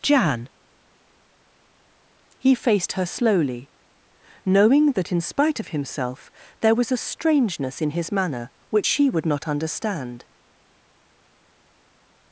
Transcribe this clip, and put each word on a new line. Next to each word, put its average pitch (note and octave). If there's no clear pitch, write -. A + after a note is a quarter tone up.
"Jan!" D#3
He C4
faced -
her F#3
slowly, D#3+
knowing A#3
that F3+
in F3
spite D4+
of F#3
himself C3+
there A3
was A#3+
a B3
strangeness A#3
in D3+
his D#3+
manner D#3+
which G#3
she C#4+
would E3+
not D3+
understand. D3